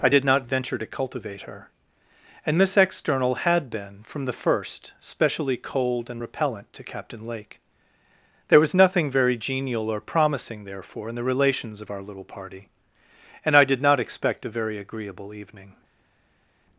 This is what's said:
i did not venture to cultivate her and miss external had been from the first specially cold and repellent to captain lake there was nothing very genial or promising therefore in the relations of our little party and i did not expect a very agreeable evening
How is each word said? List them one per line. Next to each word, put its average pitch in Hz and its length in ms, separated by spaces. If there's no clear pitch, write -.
i 139 60
did 131 160
not 135 240
venture 127 300
to 110 100
cultivate 107 540
her 104 300
and 156 120
miss 185 200
external 135 580
had 170 340
been 101 340
from 139 240
the 123 120
first - 640
specially 139 560
cold 123 520
and 117 120
repellent 117 540
to 123 100
captain 110 420
lake 113 340
there 151 120
was 156 160
nothing 180 340
very 127 260
genial 120 540
or 107 100
promising 135 680
therefore 101 440
in 117 60
the 120 80
relations 127 580
of 101 80
our 98 140
little 98 200
party 95 460
and 147 120
i 143 80
did 131 180
not 143 180
expect - 460
a 117 40
very 110 280
agreeable 101 560
evening 98 440